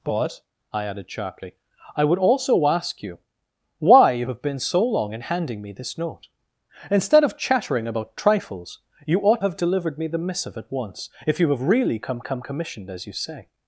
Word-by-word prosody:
But," - - -3 0.3
I 105 -1 -2
added 100 -2 -9
sharply, - - -8 0.4
"I 150 - +3
would 165 +4 +3
also 245 - +3
ask 170 -2 0
you 90 -4 -9 0.6
why - - +9
you 120 +1 -4
have 125 -2 -7
been 145 -2 -3
so 175 +7 +1
long 210 - 0
in 110 - -7
handing 150 -5 -4
me 100 -1 -11
this 125 +5 -8
note? 165 0 -7 0.6
Instead 250 +10 +6
of - - -3
chattering 225 - 0
about 110 -1 -5
trifles, 195 - 0 0.3
you 165 +5 +2
ought 210 +2 +3
have 195 -5 -1
delivered 175 -4 -1
me 160 0 -3
the 165 +1 -3
missive 175 -2 -4
at 110 - -11
once, 120 -8 -6 0.2
if 155 - +2
you 170 -4 +3
have 130 -3 0
really 195 - +2
come 120 0 -6
come 130 -1 -6
commissioned 140 - -8
as 90 -1 -9
you - - -12
say." - - -7
150 Hz, 195 wpm, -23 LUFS, 115-185 Hz, 0.6 s, why